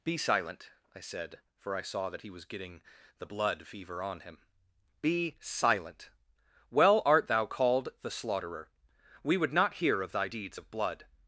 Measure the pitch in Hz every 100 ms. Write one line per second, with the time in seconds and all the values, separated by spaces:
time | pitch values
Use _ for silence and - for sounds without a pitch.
0 | - 170 - 104 82 90 - _ _ 92
1 | - 92 82 - _ _ 101 95 98 104
2 | 95 87 107 90 - 104 92 85 - -
3 | - _ 110 104 104 85 - 104 90 90
4 | 98 87 90 82 _ _ _ _ _ _
5 | 151 170 170 - - - 120 104 82 -
6 | - _ _ _ _ _ _ 127 180 214
7 | 139 156 151 113 107 - 123 127 123 _
8 | 117 - 117 98 87 82 80 _ _ _
9 | _ - 139 185 156 156 190 - 160 101
10 | 92 101 98 110 95 - - 110 98 82
11 | - _